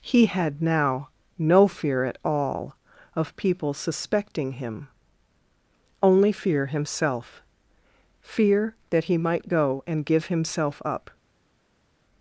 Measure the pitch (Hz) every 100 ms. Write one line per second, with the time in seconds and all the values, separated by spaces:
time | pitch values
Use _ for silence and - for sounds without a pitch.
0 | - 240 220 185 160 147 165 160 143 131
1 | 143 _ _ - 156 180 196 - 147 131
2 | 131 - 165 151 139 - - _ _ _
3 | _ - 156 - 196 180 147 143 - -
4 | - 208 202 - 135 127 120 107 143 _
5 | _ _ _ _ _ _ _ _ _ _
6 | 196 190 202 202 202 147 139 147 147 -
7 | 151 120 - - _ _ _ _ _ _
8 | _ _ - - 208 202 220 _ _ 165
9 | 160 170 165 170 - 170 143 135 - 156
10 | 147 160 - 165 160 - 151 - - 131
11 | - _ _ _ _ _ _ _ _ _
12 | _ _